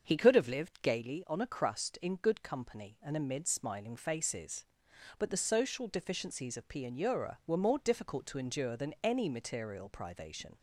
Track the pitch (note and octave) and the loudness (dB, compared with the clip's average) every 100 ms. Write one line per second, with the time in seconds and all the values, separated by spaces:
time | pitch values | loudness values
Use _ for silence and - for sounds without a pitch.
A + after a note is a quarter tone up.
0 | - D#3 A#3 C4 A#2 C3 E3+ - C#3 A#2 | 2 8 10 10 4 -2 -4 0 2 2
1 | A#2 D#3 F3+ D#3+ B3 - B2 G#2 - - | -2 -8 -4 -2 -2 2 0 0 -6 -4
2 | F3 F#3+ A3 A3+ - C3+ A#2+ G#2+ G2+ A2+ | -4 2 2 2 -4 -6 -6 -10 -14 -10
3 | D3 D#3 C#3 C3+ E3+ - A#2+ C#3+ A2+ A#2+ | -4 -2 0 -2 -2 -2 -2 -6 -8 -6
4 | - D#3+ - - - - - _ _ - | -4 -2 -2 -4 -8 -12 -12 _ _ -20
5 | - - G#3+ F#3 - A3 C4 - A#3 F#3 | -20 -6 -2 0 2 2 2 -2 -4 -4
6 | - F#3 F#3 - B2+ A#2 - D3 B2 B2 | -2 -4 -4 -6 -6 -6 -8 -6 -6 -2
7 | G#3+ G#3+ A2 - - E3+ G3+ C#4 - A#3 | 0 0 -2 -6 -2 4 4 4 2 0
8 | - C3+ - C#3 B2+ D3 B2+ A#2 C#3+ - | 0 -6 -4 -4 -2 -2 -2 -2 -4 0
9 | A3 B3+ G3 A#2 - A#2+ A2 G2 G2 - | 0 2 0 -2 -4 -4 -4 -6 -10 -8
10 | F2+ F2 D#2+ - - - | -8 -6 -10 -10 -12 -14